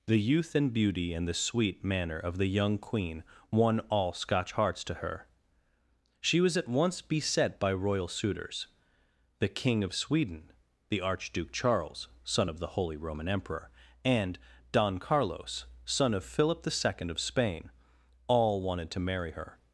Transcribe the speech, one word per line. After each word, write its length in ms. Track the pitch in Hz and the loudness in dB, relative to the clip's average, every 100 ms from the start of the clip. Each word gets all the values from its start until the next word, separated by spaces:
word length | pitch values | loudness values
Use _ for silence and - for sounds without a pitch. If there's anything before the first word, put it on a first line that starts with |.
| - | 4
The 100 | 110 | 2
youth 380 | 107 156 160 | 4 2 2
and 180 | 147 143 | 0 2
beauty 400 | 113 104 90 87 | 2 2 2 -2
and 140 | 82 85 | -2 -2
the 60 | |
sweet 500 | 85 - 117 104 - | -2 -2 0 0 0
manner 340 | 95 95 85 80 | -2 0 0 -4
of 220 | 85 87 | -4 0
the 80 | 98 | 2
young 320 | 98 101 107 | 4 2 0
Queen 440 | - 113 87 80 - - _ | -2 -2 -2 -6 -14 -20 _
won 300 | 110 113 110 | 4 4 2
all 320 | - 107 92 | 0 0 0
Scotch 400 | - - 95 90 | -4 0 0 0
hearts 300 | - 101 85 | 0 0 0
to 100 | - | -8
her. 320 | - 85 85 - _ _ _ _ _ _ _ _ _ | -6 -6 -8 -14 _ _ _ _ _ _ _ _ _
She 220 | - 165 | 0 2
was 160 | 180 170 | 4 2
at 100 | 117 | 0
once 360 | 123 175 175 | 2 2 0
beset 560 | - 156 - - 117 - | -2 -2 0 2 0 2
by 120 | 98 | 0
royal 340 | 95 101 98 87 | 2 2 0 -2
suitors; 580 | - 107 87 82 - - _ _ _ _ _ _ _ | -2 -2 -2 -6 -10 -12 _ _ _ _ _ _ _
the 100 | 101 | -2
King 360 | - 131 113 | 0 0 2
of 100 | 95 | 0
Sweden, 600 | - - 156 123 80 - - _ _ _ | -4 0 0 0 -6 -16 -20 _ _ _
the 120 | 104 | -2
Archduke 500 | 92 92 - - 82 | 0 -2 -4 -4 -4
Charles, 560 | - 123 107 78 - - - | 0 2 2 -2 -12 -18 -16
son 260 | - - 92 | -4 0 0
of 120 | 80 | -2
the 200 | 82 - | -4 -2
Holy 160 | 87 78 | -2 -4
Roman 320 | 80 76 82 | -6 -4 -2
Emperor, 440 | 101 - 80 - - - - | -2 -2 -8 -10 -20 -20 -4
and 380 | 131 120 95 87 - - - | 2 2 0 -6 -14 -20 0
Don 280 | 120 104 92 | 2 2 0
Carlos, 680 | - 151 104 80 - - - - | 0 2 2 -4 -10 -12 -14 -18
son 300 | - - 135 | -6 2 2
of 100 | 98 | 2
Philip 380 | - - 151 165 | -2 2 2 2
the 100 | 160 | -4
Second 380 | - 107 92 85 | 0 0 0 -4
of 100 | 80 | -4
Spain, 500 | - - 113 80 - - _ _ _ _ - | -2 0 0 -2 -10 -20 _ _ _ _ 2
all 360 | 123 110 101 | 4 4 2
wanted 280 | 92 90 80 | 0 -2 -4
to 80 | 98 | -4
marry 320 | 90 92 85 | -2 -2 -6
her. 280 | 80 78 - _ | -8 -12 -14 _